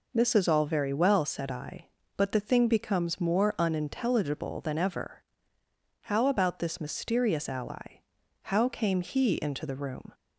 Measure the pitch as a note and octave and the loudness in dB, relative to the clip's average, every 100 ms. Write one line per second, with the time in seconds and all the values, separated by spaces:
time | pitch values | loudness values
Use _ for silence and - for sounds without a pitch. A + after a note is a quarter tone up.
0 | _ A3+ A#3+ G#3 F3 D3+ D3+ D#3 C#3 C#3 | _ 0 4 4 4 2 2 0 0 2
1 | F3+ G3+ D3 - C3+ B2 C#3 - - _ | 4 4 2 -4 -6 -6 -8 -12 -16 _
2 | _ - G3+ G#3 - B3 A#3+ A3 - F#3+ | _ -2 0 0 2 2 4 2 2 0
3 | E3+ - E3+ F3 G#3 - E3 D#3 D3+ - | 0 -2 0 2 2 2 0 0 -2 -4
4 | A#3+ B3 D3 D3 - E2 E3 D3+ F#3 - | 0 0 0 -2 -4 -4 -4 -2 -2 -2
5 | - - _ _ _ _ _ _ _ _ | -8 -12 _ _ _ _ _ _ _ _
6 | - G#3+ C4 A3+ F3+ - E3 - D3 - | -4 0 2 2 0 0 -6 -4 -8 -8
7 | - A#3 B3 D3+ C#3+ C3 B2 - - - | -2 0 2 0 -2 -6 -6 -10 -14 -20
8 | _ _ _ _ - G3 B3 - G#3 F#3 | _ _ _ _ -2 2 2 0 0 0
9 | F3+ C4+ C4 D#3 D3 C#3 C#3+ C3+ C#3 C3 | 0 0 2 2 -2 -4 -6 -4 -6 -6
10 | - - _ | -12 -20 _